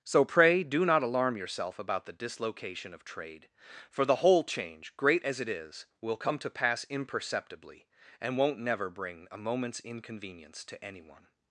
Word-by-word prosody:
So 140 Hz, -, +5 dB
pray 170 Hz, +4 st, +7 dB
do 150 Hz, +4 st, +1 dB
not 160 Hz, -2 st, +5 dB
alarm 125 Hz, 0 st, +1 dB
yourself 90 Hz, -3 st, -6 dB
about -, -, -4 dB
the -, -, -13 dB
dislocation 110 Hz, -2 st, -8 dB
of -, -, -19 dB
trade, 80 Hz, -1 st, -13 dB, 0.4 s
for 135 Hz, -, 0 dB
the 135 Hz, -1 st, +4 dB
whole 175 Hz, +1 st, +7 dB
change, 80 Hz, -, -7 dB
great 145 Hz, +5 st, +4 dB
as 135 Hz, -1 st, -3 dB
it 125 Hz, -, -5 dB
is, 80 Hz, -7 st, -8 dB, 0.2 s
will 115 Hz, 0 st, -4 dB
come 150 Hz, -, -2 dB
to -, -, -6 dB
pass 120 Hz, -1 st, 0 dB
imperceptibly, 140 Hz, -2 st, -6 dB, 0.3 s
and 130 Hz, -, -4 dB
won't 140 Hz, +1 st, +2 dB
never 115 Hz, -5 st, -2 dB
bring 90 Hz, -1 st, -10 dB
a -, -, -12 dB
moment's 120 Hz, +2 st, -4 dB
inconvenience 105 Hz, -8 st, -13 dB
to -, -, -14 dB
anyone. 90 Hz, -7 st, -16 dB
120 Hz, 170 wpm, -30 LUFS, 95-140 Hz, 0.4 s, pray